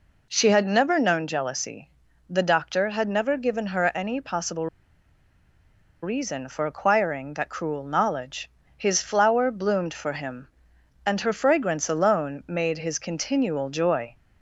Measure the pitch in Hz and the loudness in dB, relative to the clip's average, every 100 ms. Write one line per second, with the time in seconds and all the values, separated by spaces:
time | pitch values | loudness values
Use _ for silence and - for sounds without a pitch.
0 | _ _ _ - 220 208 196 208 277 349 | _ _ _ 2 6 6 4 4 4 4
1 | 214 170 160 151 131 135 117 110 - _ | 4 2 0 -2 -2 -4 -8 -12 -20 _
2 | _ _ _ 180 175 165 160 185 208 208 | _ _ _ 0 4 2 2 -2 -2 0
3 | 214 202 226 285 247 220 208 185 175 - | 0 0 0 0 -2 -2 -4 0 0 0
4 | 202 262 - 175 - 165 160 _ _ _ | -4 -6 -4 -6 -4 -4 -6 _ _ _
5 | _ _ _ _ _ _ _ _ _ _ | _ _ _ _ _ _ _ _ _ _
6 | 170 254 269 139 131 - 151 - 196 214 | -4 -4 -4 -6 -8 -4 -4 0 4 4
7 | 180 139 135 151 143 - 165 147 139 156 | 2 -2 -6 -6 -6 -4 -4 -4 0 2
8 | 214 147 127 - - _ _ _ 208 190 | 2 0 -8 -12 -14 _ _ _ -2 -2
9 | - 208 214 233 254 208 196 202 170 - | 0 4 4 4 0 0 0 0 -2 -4
10 | 151 143 139 127 131 _ _ _ _ _ | -6 -6 -8 -10 -16 _ _ _ _ _
11 | - 202 226 214 269 320 208 156 - 156 | -2 0 -2 2 2 4 2 -2 -2 2
12 | 196 196 143 143 - 175 165 160 160 156 | 4 2 0 -8 -6 -2 -2 -2 -4 -6
13 | - 165 - 277 233 147 135 143 170 143 | -6 -6 -2 0 0 0 -4 0 2 2
14 | 120 - _ _ | -2 -14 _ _